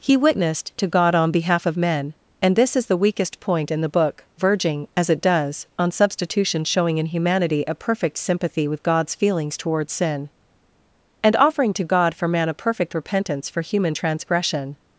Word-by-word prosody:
He 275 -1 +5
witnessed 195 - +1
to 195 - 0
God 175 0 +3
on 165 -1 +3
behalf 175 +1 +1
of 170 0 -1
men 155 -4 -1 0.3
and 185 0 +4
this 250 +3 +3
is 250 -2 0
the 185 - +2
weakest 200 -1 0
point 165 -5 -2
in 155 -1 -2
the 160 - -1
book, 155 -1 0
verging, 175 -7 0
as 175 -1 +2
it 160 - +1
does, 160 -6 0
on 175 0 +1
substitution 190 -3 0
showing 170 0 +1
in 160 - -1
humanity 170 -2 0
a 160 - -3
perfect 175 -4 -2
sympathy 170 -4 -1
with 150 0 -5
God's 165 -1 +1
feelings 165 -7 -1
towards 160 -2 -3
sin, 145 -5 -3 0.9
and 215 0 +5
offering 280 -3 +4
to 190 - -1
God 175 -2 +2
for 170 - -2
man 165 -1 +1
a 160 - -4
perfect 185 -4 -2
repentance 165 -3 -3
for 170 - -4
human 170 -1 -1
transgression. 155 -2 -2
170 Hz, 185 wpm, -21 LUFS, 160-190 Hz, 0.9 s, He